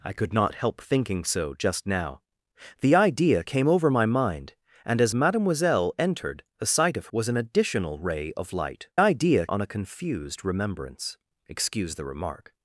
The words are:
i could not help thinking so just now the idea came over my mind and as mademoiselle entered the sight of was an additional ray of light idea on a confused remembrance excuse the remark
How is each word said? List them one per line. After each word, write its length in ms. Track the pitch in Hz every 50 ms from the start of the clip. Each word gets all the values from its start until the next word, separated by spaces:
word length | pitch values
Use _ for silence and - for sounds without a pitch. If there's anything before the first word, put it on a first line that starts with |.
| -
i 100 | - 98
could 200 | - 113 87 107
not 220 | 110 104 - -
help 260 | - - 117 - -
thinking 420 | - - 139 135 123 - 98 90 85
so 300 | - - 95 80 71 67
just 320 | - - 98 90 - _
now 360 | 98 98 90 85 73 67 - _ _ _ _ _ _ _ _ - - - _
the 140 | - 135 160
idea 480 | 180 214 196 123 - 170 165 113 85 82
came 240 | - - 131 131
over 220 | 151 170 185 160 147
my 160 | 131 120 110
mind 500 | 110 117 131 131 104 82 71 67 - _ _ _ _ _ - _
and 140 | - 117 117
as 160 | 123 110 107
mademoiselle 800 | 120 143 170 190 226 208 190 165 143 175 175 139 98 87 87 -
entered 460 | - 165 190 82 - - 71 69 - _ _ _
the 80 | _ 113
sight 300 | - - - 160 180 160
of 120 | 107 - -
was 180 | - 113 110 117
an 80 | 120
additional 600 | 120 117 117 - 208 220 - - 107 90 78 76 73
ray 340 | 85 90 80 76 76 78 -
of 160 | - 90 - -
light 360 | 90 76 71 67 _ - _ _ -
idea 480 | 196 214 165 117 160 175 147 95 82
on 160 | - 95 101
a 60 | 101
confused 760 | - - 104 98 - - - - 170 143 78 73 69 - - -
remembrance 760 | 95 90 95 104 101 92 82 69 65 67 - - - - _ _ _ _ _ _
excuse 480 | - 76 - - - - 110 92 82 76
the 100 | - 73
remark 480 | 67 69 73 87 82 69 - _ - _ _